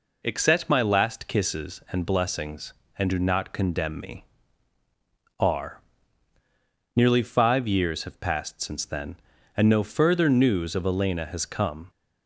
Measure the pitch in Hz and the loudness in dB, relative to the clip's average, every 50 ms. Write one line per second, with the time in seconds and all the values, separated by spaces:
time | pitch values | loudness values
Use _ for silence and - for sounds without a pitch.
0 | _ _ _ _ - 117 107 - - - 160 175 - - 156 131 117 104 101 98 | _ _ _ _ -6 -6 -4 0 2 2 2 2 2 0 2 2 4 4 4 2
1 | 104 117 - - - - - 107 92 - - 80 76 82 - - - - - 92 | 2 0 -2 -12 -12 -2 -2 -2 -2 0 -6 -6 -8 -10 -12 -16 -12 -6 -4 -4
2 | 87 - 95 92 90 85 - - 76 76 76 76 - - - _ _ _ _ - | -2 0 0 0 0 -2 -4 -8 -8 -8 -10 -12 -14 -18 -18 _ _ _ _ -2
3 | 98 95 95 92 92 92 92 95 95 - - - 98 90 82 87 80 78 78 78 | -2 0 0 2 2 2 0 0 -2 -6 -4 -2 -2 -2 0 -2 -4 -4 -6 -8
4 | - - - 95 - _ _ _ _ _ _ _ _ _ _ _ _ _ _ _ | -12 -12 -14 -16 -18 _ _ _ _ _ _ _ _ _ _ _ _ _ _ _
5 | _ _ _ _ _ _ _ _ 104 90 78 71 69 69 - - _ _ _ _ | _ _ _ _ _ _ _ _ 0 0 0 0 -6 -10 -14 -18 _ _ _ _
6 | _ _ _ _ _ _ _ _ _ _ _ _ _ _ _ _ _ _ _ 120 | _ _ _ _ _ _ _ _ _ _ _ _ _ _ _ _ _ _ _ 4
7 | 120 123 120 123 110 - - 123 117 113 123 135 123 110 98 95 90 85 80 - | 4 6 4 2 0 2 2 2 4 4 2 0 0 0 0 2 0 0 -2 -6
8 | - 85 - _ - 90 80 76 73 - - _ - - 78 73 - _ 78 73 | -8 -12 -12 _ -4 -4 -4 -4 -4 -10 -12 _ -10 -8 -8 -10 -8 _ -8 -8
9 | 73 78 87 - _ _ _ _ _ _ _ - 107 110 110 110 101 - - - | -8 -10 -12 -16 _ _ _ _ _ _ _ 2 4 4 4 4 0 -2 0 2
10 | 151 170 180 170 170 151 131 123 131 127 104 90 85 82 - 95 85 95 92 95 | 2 2 4 2 2 4 4 4 4 4 2 0 -2 -2 -4 -2 -2 0 0 0
11 | 98 98 90 85 80 78 92 85 - - - - 107 85 76 78 80 - _ _ | 0 0 0 -2 -4 -6 -6 -8 -8 -6 -2 -2 -2 -2 -2 -8 -16 -18 _ _
12 | _ _ _ _ _ | _ _ _ _ _